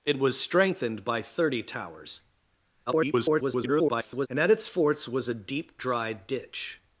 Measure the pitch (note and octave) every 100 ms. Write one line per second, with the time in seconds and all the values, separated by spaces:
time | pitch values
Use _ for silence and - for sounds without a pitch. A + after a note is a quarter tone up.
0 | D3 C#3 C#3 - - F3 F#3+ F3 A#2+ G#2+
1 | G#2+ A#2+ - - D#3+ B2 - B2 F2+ D#2
2 | - - _ _ _ _ _ _ - D#3
3 | D#3 B2+ A2 D3+ C3+ B2 B2 D3+ D#3 A#2+
4 | - B2 C3+ D3 F3 G#3 - F3+ D3 D3
5 | - B2+ A#2+ A#2 G2 C#3 - - B2+ A#2+
6 | A2+ G#2+ F#2+ B2+ - - - - _ _